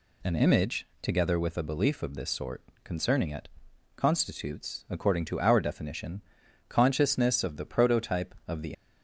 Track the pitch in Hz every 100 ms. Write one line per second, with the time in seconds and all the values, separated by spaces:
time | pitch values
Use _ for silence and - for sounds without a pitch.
0 | _ _ 98 85 156 117 90 - - _
1 | - 87 85 87 82 85 78 78 120 147
2 | 71 69 67 - 64 65 - _ - 82
3 | - 139 82 73 - - - - _ -
4 | 139 165 - - 76 76 - - _ 87
5 | 104 87 82 87 101 117 82 - 73 -
6 | 80 98 _ _ _ _ _ - 127 139
7 | 139 - 123 - 90 76 - - 120 120
8 | - 90 92 - - 80 80 - _ _